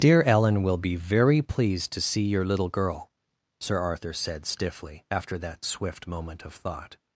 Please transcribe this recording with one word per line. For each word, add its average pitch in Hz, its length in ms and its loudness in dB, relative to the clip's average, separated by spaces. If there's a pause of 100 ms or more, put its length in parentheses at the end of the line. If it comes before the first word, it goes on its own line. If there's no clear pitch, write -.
"Dear 160 220 8
Ellen 110 400 4
will 92 160 2
be 87 160 -2
very 117 480 4
pleased 101 500 -2
to - 80 -8
see - 220 -2
your 101 200 0
little 95 260 0
girl," 87 420 -4 (480)
Sir - 180 -2
Arthur 85 360 -4
said 78 340 -8
stiffly, 78 640 -6
after 95 260 -4
that 82 260 -10
swift - 440 -6
moment 82 340 -10
of - 140 -16
thought. - 420 -10 (180)